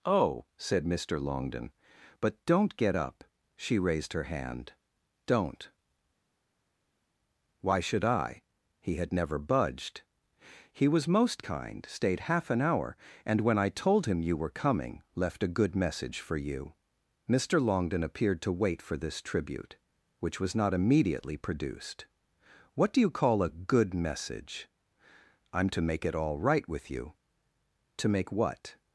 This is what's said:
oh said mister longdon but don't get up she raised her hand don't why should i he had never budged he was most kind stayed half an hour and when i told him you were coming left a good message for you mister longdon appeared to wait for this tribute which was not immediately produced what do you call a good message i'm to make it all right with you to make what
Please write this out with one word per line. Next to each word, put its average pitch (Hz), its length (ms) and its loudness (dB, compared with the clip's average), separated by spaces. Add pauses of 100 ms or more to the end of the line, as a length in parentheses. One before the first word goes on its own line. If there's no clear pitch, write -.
oh 104 400 2 (120)
said 90 300 0
mister 85 320 -2
longdon 65 520 -4 (500)
but - 260 -2
don't 190 280 4
get 98 220 2
up 71 300 -4 (320)
she - 200 0
raised 82 360 0
her 80 100 -2
hand 64 480 -8 (540)
don't 104 440 0 (1900)
why 95 220 2
should 104 240 -2
i 80 360 -2 (380)
he 87 160 -2
had 82 160 -2
never 80 260 0
budged 73 640 -2 (720)
he 143 160 2
was 147 180 2
most 214 380 2
kind 60 460 -8
stayed - 420 -2
half 170 220 0
an 120 100 2
hour 120 380 -2 (260)
and 107 160 2
when 110 160 4
i 101 140 4
told 196 340 2
him 87 160 0
you 82 160 2
were 76 140 -4
coming 82 500 -2 (140)
left 90 280 -2
a 87 120 -2
good 98 200 2
message 85 460 -2
for - 160 -4
you 71 380 -6 (520)
mister 131 320 2
longdon 92 440 2
appeared 92 400 0
to 95 100 0
wait 87 300 0
for 76 160 -6
this 78 240 -6
tribute - 540 -6 (420)
which 85 200 -4
was 95 160 -4
not 101 200 2
immediately 92 640 2
produced - 680 -8 (680)
what 185 180 0
do 262 80 4
you 208 80 6
call 113 320 4
a 85 80 2
good 92 460 2
message - 760 -6 (840)
i'm 92 200 2
to - 100 -2
make 82 240 0
it 82 100 0
all 78 240 -2
right 139 300 0
with 76 220 -8
you 62 240 -8 (840)
to - 120 0
make 98 220 0
what 95 440 -2 (200)